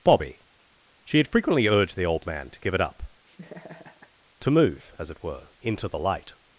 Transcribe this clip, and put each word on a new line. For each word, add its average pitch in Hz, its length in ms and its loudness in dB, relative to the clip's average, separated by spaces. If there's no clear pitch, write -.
Bobby 90 380 2
she - 120 -2
had 151 120 4
frequently 170 380 2
urged 101 300 2
the 92 80 -2
old 82 220 -2
man 73 240 -8
to - 80 -20
give 92 160 -4
it 92 60 0
up, - 300 -6
to - 120 -2
move, 139 480 2
as 80 120 -8
it - 120 -14
were, 69 260 -10
into 113 280 -6
the 76 100 -8
light. 87 360 -4